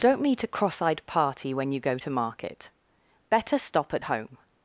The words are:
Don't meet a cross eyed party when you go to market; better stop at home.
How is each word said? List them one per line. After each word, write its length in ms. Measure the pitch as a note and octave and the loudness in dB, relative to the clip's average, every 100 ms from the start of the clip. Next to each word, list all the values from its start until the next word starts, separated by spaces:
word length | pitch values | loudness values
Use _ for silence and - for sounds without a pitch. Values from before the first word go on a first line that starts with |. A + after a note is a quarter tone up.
Don't 180 | A#3 C4+ | 4 4
meet 240 | C#4+ B3+ | 2 0
a 40 | A3+ | -2
cross 340 | - G3+ - | 0 0 2
eyed 240 | E3 D#3 | 0 0
party 480 | - F3 C#3+ C3+ C#3 | -2 2 2 0 -4
when 180 | C3 C3+ | -2 -2
you 80 | C#3 | 0
go 200 | C3+ B2+ | 0 -2
to 120 | D3+ | -2
market; 640 | C3 A#2 - G2 - - _ _ _ _ _ _ | -2 -2 -4 -10 -10 -18 _ _ _ _ _ _
better 300 | A3 - C#4 | 0 2 0
stop 340 | - D#3+ C#3+ | 2 0 0
at 120 | C#3+ | -4
home. 340 | - A#2+ A2+ B2+ _ _ | -2 -4 -4 -16 _ _